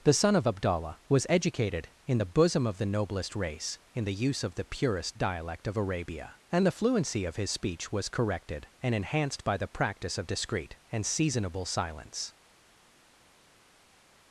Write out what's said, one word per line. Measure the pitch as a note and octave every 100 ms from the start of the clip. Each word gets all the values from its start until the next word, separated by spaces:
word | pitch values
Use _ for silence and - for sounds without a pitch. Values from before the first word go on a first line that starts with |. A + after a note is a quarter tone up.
The | -
son | - G#3
of | G3+ A#2+
Abdallah | G2 A2 E2+ D#2+ - -
was | C#3 -
educated | F3 F3 - G#2 E2+ - - -
in |
the | B2
bosom | F#2 D#3 E3+ E3
of | A#2+ F#2+
the |
noblest | G2+ G#2 G#2 G2 -
race, | G#2+ F2 D2 - - -
in | B2+
the | G#2
use | G2 B2+ C3+
of | G2+
the | -
purest | F#2 - C#3 F#2 - -
dialect | A2+ F2 E2 E2 A2
of |
Arabia; | G2+ G2 F2+ F2 D#2+ A#1+ - _
and | F3
the | F#3
fluency | - A#3 B3 C#3+ A2
of | F2+
his | F#2 G2
speech | - G#2+ E2 -
was | G#2 -
corrected | - A2+ F2 - D2+ - -
and | B2+
enhanced | A2+ F#2 D#3 C#3+ -
by | - G2+
the | G2
practice | - B2 G2 F2+ -
of |
discreet | F2+ G2 - G2+ D2 - -
and | A2+
seasonable | G2 - D#3+ A#2+ F#2+ F2+
silence. | F2+ - E2+ D2+ A#1+ - - - _ _ _ _ _ _ _ _ _ _ _ _ _ _ _ _ _ _ _